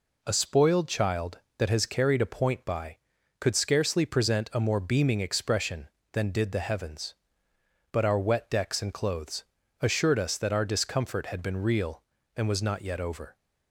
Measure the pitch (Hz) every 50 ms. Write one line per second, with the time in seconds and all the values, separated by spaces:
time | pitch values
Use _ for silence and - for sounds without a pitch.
0 | _ _ _ _ _ - - - - - - 139 147 160 175 180 165 - - -
1 | 110 95 90 85 85 90 - - _ _ _ - 117 92 117 110 - - - -
2 | 127 139 139 127 113 - - - 131 127 127 - _ - 90 82 80 80 - _
3 | _ _ _ _ _ _ _ _ - 131 107 - - - 139 147 156 - - 180
4 | 156 - - 135 113 110 113 107 110 - - 117 113 110 107 104 92 - 120 139
5 | 147 135 113 101 95 90 - - - - 113 104 - - 92 80 73 - _ _
6 | _ _ - 110 107 101 92 110 110 101 95 98 90 - 110 98 90 78 78 -
7 | - - - _ _ _ _ _ _ _ _ _ _ _ _ _ _ _ - 117
8 | 107 104 104 101 95 107 117 113 - _ - 104 92 _ - - 107 101 - -
9 | - 101 90 82 78 - - - - _ _ _ _ _ _ _ - 113 - -
10 | - 160 147 110 92 - - - 113 101 104 107 107 101 107 92 - - - 135
11 | 123 - - 98 82 - - 90 87 98 95 95 98 113 117 107 92 80 78 -
12 | _ _ _ _ _ _ _ - 113 107 104 95 107 107 101 98 - 95 87 85
13 | 87 87 80 - 73 - - _ _ _ _ _ _ _